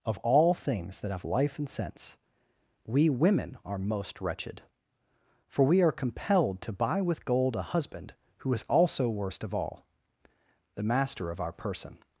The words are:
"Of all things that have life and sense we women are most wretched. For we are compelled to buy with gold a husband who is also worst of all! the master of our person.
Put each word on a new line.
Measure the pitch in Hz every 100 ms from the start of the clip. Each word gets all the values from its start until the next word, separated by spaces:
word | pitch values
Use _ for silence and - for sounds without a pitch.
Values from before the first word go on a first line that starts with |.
"Of | 117 104
all | 117 139 165
things | 175 - 107 90 -
that | 101
have | 95
life | 82 101 143 -
and | 147
sense | - 90 - - - _ _ _ _ _ _
we | - 127 160
women | 123 151 175 82 -
are | - 98
most | 98 104 95 -
wretched. | 90 82 87 85 - _ _ _ _ _ _ _ _
For | -
we | 135 185
are | 175
compelled | - 127 - - 196 117 95
to | -
buy | 98 117 175
with | 180 165
gold | - 127 131
a | 113
husband | 87 170 151 90 - - _ _
who | 131
is | 117
also | - 135 175 - 123
worst | 104 98 -
of | 101
all! | 104 80 - _ _ _ _ _ _ _ _ _
the | -
master | 107 123 135 - 85
of | 90
our | 85
person. | - 107 92 - 87 _ _